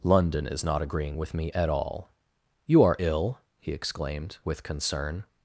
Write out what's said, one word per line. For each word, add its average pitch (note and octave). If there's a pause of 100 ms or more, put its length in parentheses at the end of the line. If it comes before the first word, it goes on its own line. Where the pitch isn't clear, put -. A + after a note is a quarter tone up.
"London E2+
is D2+
not D2+
agreeing D2
with D#2
me D#2+
at F2
all." - (560)
"You D#3
are F2+
ill?" F2 (220)
he D#2
exclaimed, D2
with -
concern. D#2 (180)